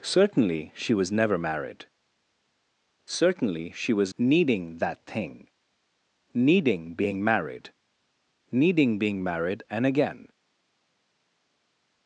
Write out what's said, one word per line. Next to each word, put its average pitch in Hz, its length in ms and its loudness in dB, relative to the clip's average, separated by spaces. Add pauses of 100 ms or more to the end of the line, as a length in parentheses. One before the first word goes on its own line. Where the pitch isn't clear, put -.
Certainly 110 720 2
she - 200 0
was 95 160 0
never 107 260 2
married. 78 480 -6 (1200)
Certainly 95 680 0
she - 200 -2
was 101 240 2
needing 120 600 0
that 85 280 -6
thing, 78 420 -10 (880)
needing 120 640 2
being 101 280 -2
married, 85 460 -2 (800)
needing 139 480 2
being 101 240 -2
married 90 500 -2
and 113 160 -2
again. 131 420 -2 (1800)